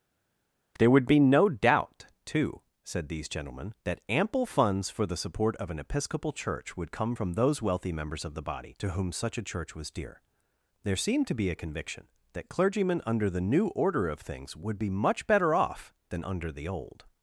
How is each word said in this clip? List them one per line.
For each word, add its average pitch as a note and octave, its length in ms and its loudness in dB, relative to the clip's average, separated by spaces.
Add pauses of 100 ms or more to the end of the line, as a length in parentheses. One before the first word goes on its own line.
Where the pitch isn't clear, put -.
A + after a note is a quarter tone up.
(800)
There A#2 120 8
would C3 160 8
be D3 120 8
no C#3+ 300 8
doubt, - 580 2 (180)
too - 380 -2 (200)
said D#2 260 -6
these D#2 180 -6
gentlemen, D2 560 -8
that F2+ 160 -4 (100)
ample A3 380 0
funds G2 420 4
for G#2+ 180 -2
the E2+ 100 -2
support G#2+ 400 -2
of F2 140 -6
an D#2+ 80 -4
Episcopal D3 520 -4
Church - 460 -6
would E2+ 160 -6
come A2+ 240 -2
from G2 180 -2
those B2 300 2
wealthy F#2 320 0
members D#2 320 -6
of D2+ 80 -8
the D#2 80 -8
body C#2 360 -8
to G2+ 120 -4
whom F2+ 200 -2
such - 280 -4
a A2 40 -6
Church F2 320 -8
was D#2 160 -10
dear. D2 300 -10 (600)
There G2 140 0
seemed C4 320 0
to D3+ 60 -2
be G#2 140 0
a E2 80 -2
conviction - 520 -8 (260)
that - 160 -10
clergymen F#3 560 2
under A2 240 2
the F2+ 100 -2
new C#3 280 2
order D3 420 0
of D2 100 -6
things C2+ 340 -12
would G2+ 240 -6
be G#2 120 -2
much A2 360 0
better F#3 280 4
off - 400 -2 (160)
than F2 160 -6
under E2+ 260 -4
the C#2+ 160 -8
old. D2 380 -8 (180)